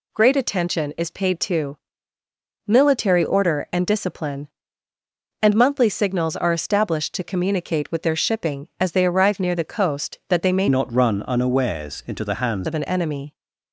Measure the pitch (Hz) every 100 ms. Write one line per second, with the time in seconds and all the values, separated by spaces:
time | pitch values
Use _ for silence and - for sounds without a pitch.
0 | _ - 226 277 - 190 170 - 147 -
1 | 170 - 190 175 - 170 143 147 _ _
2 | _ _ _ _ _ _ - 226 285 269
3 | 202 180 170 196 180 151 - 175 180 -
4 | 175 - 151 139 147 _ _ _ _ _
5 | _ _ _ _ 214 208 254 277 226 -
6 | 196 190 160 156 170 170 - 202 214 156
7 | - - - 180 185 196 - 156 147 165
8 | 160 160 - 226 156 139 147 _ 185 185
9 | 180 180 196 208 180 175 156 - 180 143
10 | - - _ 175 185 185 196 131 - 117
11 | 120 101 - 123 127 131 123 80 76 -
12 | - 98 104 95 123 104 92 151 - 185
13 | 160 143 143 _ _ _ _